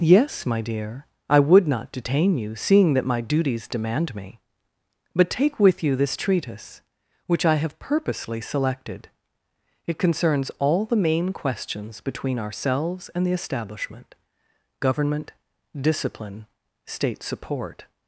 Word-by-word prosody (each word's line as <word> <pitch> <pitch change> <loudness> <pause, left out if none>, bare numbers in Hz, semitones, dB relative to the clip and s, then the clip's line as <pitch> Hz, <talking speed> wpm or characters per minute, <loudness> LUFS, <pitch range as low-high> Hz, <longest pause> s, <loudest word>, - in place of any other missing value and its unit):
"Yes, 185 - +6
my 115 -2 0
dear; 110 +4 -6 0.2
I 145 0 +8
would 175 +5 +8
not 130 -5 -2
detain 140 +9 +1
you, 110 -2 -5
seeing 190 - +5
that 130 -1 +2
my 125 -1 0
duties 120 -1 -1
demand 120 +4 -3
me. 100 +2 -11 0.7
But 180 0 +4
take 285 +1 0
with 195 -4 +6
you 140 -4 +2
this 140 0 +1
Treatise, 175 - -3 0.5
which 170 0 +1
I 160 -1 +5
have 155 0 -3
purposely 285 - -3
selected. 130 +2 -4 0.8
It 170 -2 -3
concerns 160 -5 +1
all 160 +9 +1
the 235 - 0
main 175 -1 +1
questions 110 - -5
between 135 -2 -4
ourselves 140 - -3
and 180 +1 -1
the 180 - 0
Establishment 110 - -6 0.6
government, 150 +3 -1 0.5
discipline, 110 -8 -3 0.4
state - - -3
support. - - -7
145 Hz, 135 wpm, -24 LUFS, 115-175 Hz, 0.8 s, I